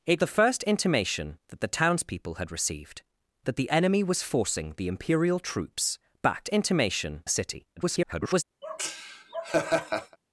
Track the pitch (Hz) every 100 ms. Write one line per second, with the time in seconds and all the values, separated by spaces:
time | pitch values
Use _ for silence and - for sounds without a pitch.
0 | - 170 175 - 226 247 - 208 190 139
1 | 92 - 76 78 _ - 113 - 165 175
2 | - 90 90 82 87 85 - 76 73 -
3 | _ _ _ _ - 123 131 156 185 196
4 | 185 180 - 131 101 - 80 78 90 92
5 | - 160 170 180 - 107 80 - - -
6 | _ _ 131 - - 208 - 175 113 -
7 | 82 76 - - 95 - _ - 175 -
8 | 175 160 151 185 - _ 622 640 - -
9 | - - - 659 - 151 - 160 - 107
10 | - - _